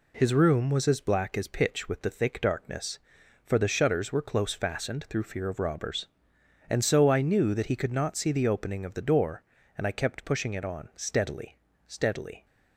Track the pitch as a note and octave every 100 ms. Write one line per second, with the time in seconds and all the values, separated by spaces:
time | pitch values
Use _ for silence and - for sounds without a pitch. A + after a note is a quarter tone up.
0 | _ - B2 C3 E3 C3 C3 C#3 D3 C3
1 | - G2 F#2+ G2+ F#2+ - C3+ - - F2+
2 | G2 - A#2 - G#2+ E2 - - - -
3 | _ _ _ _ _ A#2 G#2 - C#3 F2
4 | G2 C#3 - A2+ G2+ - F#2 E2 - B2+
5 | - A2+ G#2 F#2 F#2+ F#2 F2 D2+ - -
6 | - _ _ _ _ _ - B2 - D3+
7 | C#3+ C3+ C#3+ G#3 A#2+ G#2 A2 B2+ B2 B2+
8 | D3+ - D#3 C#3 B2 G#2 G2+ G2 F#2 -
9 | A#2+ D3+ E2+ - _ _ _ - G2+ -
10 | C3 - - C#3 A#2+ G2 F#2 E2+ - -
11 | - B2 G2 - - _ _ _ _ -
12 | A#2+ - - - _ _ _